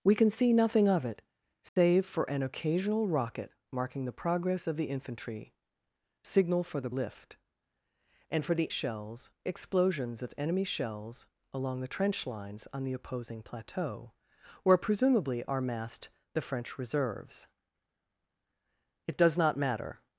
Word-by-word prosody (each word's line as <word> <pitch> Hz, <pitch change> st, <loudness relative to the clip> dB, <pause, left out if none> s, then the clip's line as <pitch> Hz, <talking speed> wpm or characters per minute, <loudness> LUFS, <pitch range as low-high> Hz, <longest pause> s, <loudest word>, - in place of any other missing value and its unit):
We 200 Hz, +3 st, +8 dB
can 220 Hz, +1 st, +7 dB
see 240 Hz, +3 st, +5 dB
nothing 225 Hz, -3 st, +6 dB
of 180 Hz, -8 st, +3 dB
it, 115 Hz, -3 st, -6 dB, 0.4 s
save 180 Hz, +1 st, +5 dB
for 165 Hz, -4 st, -1 dB
an 140 Hz, 0 st, -1 dB
occasional 180 Hz, -, 0 dB
rocket 135 Hz, -10 st, -2 dB, 0.2 s
marking 130 Hz, +1 st, -3 dB
the 125 Hz, -, -4 dB
progress 175 Hz, +4 st, -1 dB
of 160 Hz, -, -1 dB
the 160 Hz, -2 st, -2 dB
infantry, 120 Hz, -5 st, -7 dB, 0.7 s
signal 175 Hz, -2 st, +3 dB
for 155 Hz, -5 st, -5 dB
the 125 Hz, -, -4 dB
lift; 125 Hz, -2 st, -6 dB, 1.0 s
and 155 Hz, -2 st, 0 dB
for 170 Hz, -, +2 dB
the 165 Hz, -1 st, 0 dB
shells 115 Hz, -1 st, -5 dB
explosions 180 Hz, -, 0 dB
of 125 Hz, -, -7 dB
enemy 170 Hz, +6 st, 0 dB
shells 115 Hz, -, -4 dB, 0.2 s
along 130 Hz, -1 st, -3 dB
the 130 Hz, -, -6 dB
trench 195 Hz, 0 st, 0 dB
lines 105 Hz, -3 st, -9 dB
on 135 Hz, -1 st, -4 dB
the 130 Hz, -, -2 dB
opposing 120 Hz, -3 st, -7 dB
plateau, 120 Hz, 0 st, -6 dB, 0.5 s
where 185 Hz, -1 st, +9 dB
presumably 200 Hz, -, +2 dB
are 135 Hz, -1 st, -2 dB
massed 115 Hz, -2 st, -5 dB, 0.3 s
the 160 Hz, -, +2 dB
French 130 Hz, -2 st, -6 dB
reserves. 130 Hz, -3 st, -3 dB, 1.6 s
It -, -, -4 dB
does 170 Hz, -2 st, +6 dB
not 155 Hz, -4 st, +4 dB
matter. 135 Hz, -5 st, -2 dB
140 Hz, 145 wpm, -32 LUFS, 125-180 Hz, 1.6 s, where